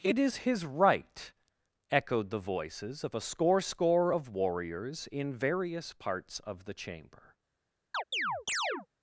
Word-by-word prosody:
"It 190 Hz, -, +4 dB
is 275 Hz, -3 st, +3 dB
his 245 Hz, -8 st, 0 dB
right," 175 Hz, +6 st, +3 dB, 0.6 s
echoed 120 Hz, -8 st, +2 dB
the 110 Hz, -, -2 dB
voices 100 Hz, -, -6 dB
of 155 Hz, -, -4 dB
a 115 Hz, -, -3 dB
score 180 Hz, -, +4 dB
score 175 Hz, 0 st, +4 dB
of 165 Hz, -8 st, 0 dB
warriors 95 Hz, -, -3 dB
in 140 Hz, -1 st, -4 dB
various 170 Hz, +4 st, -1 dB
parts -, -, -5 dB
of 95 Hz, -3 st, -11 dB
the 100 Hz, -, -9 dB
chamber. 85 Hz, -7 st, -13 dB
140 Hz, 125 wpm, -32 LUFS, -, 0.6 s, It